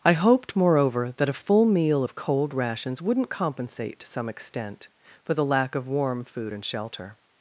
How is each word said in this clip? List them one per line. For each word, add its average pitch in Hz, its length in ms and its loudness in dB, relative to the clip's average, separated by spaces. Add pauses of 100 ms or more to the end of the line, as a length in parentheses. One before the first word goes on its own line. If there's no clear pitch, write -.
I 170 100 6
hoped, 226 420 4
moreover, 139 600 4
that 139 120 2
a 139 40 -4
full 208 320 4
meal 160 380 4
of - 140 -4
cold 143 380 -2
rations 127 480 -4
wouldn't 240 280 -2
compensate 123 720 -6
to - 80 -18
some 117 220 -6
extent 107 600 -10 (360)
for 165 100 -2
the 151 100 0
lack 135 300 0
of 131 140 -4
warm 131 360 -2
food 110 300 -8
and 104 100 -10
shelter. 107 540 -8 (240)